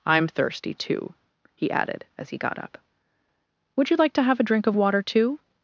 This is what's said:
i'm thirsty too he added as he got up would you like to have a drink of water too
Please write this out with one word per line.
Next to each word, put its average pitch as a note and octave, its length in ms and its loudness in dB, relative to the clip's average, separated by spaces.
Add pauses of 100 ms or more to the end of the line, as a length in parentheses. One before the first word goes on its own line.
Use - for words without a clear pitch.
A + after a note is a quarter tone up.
i'm D#3+ 220 2
thirsty - 460 -4
too - 400 -6 (420)
he - 140 -4
added - 360 -4 (120)
as - 120 -14
he - 80 -12
got - 200 -6
up - 200 -16 (960)
would C#4 140 2
you E4+ 60 4
like D#4+ 180 2
to C#4+ 100 2
have B3+ 160 2
a B3+ 40 2
drink A3 240 2
of G#3 100 2
water G3+ 260 2
too A#3 380 0 (240)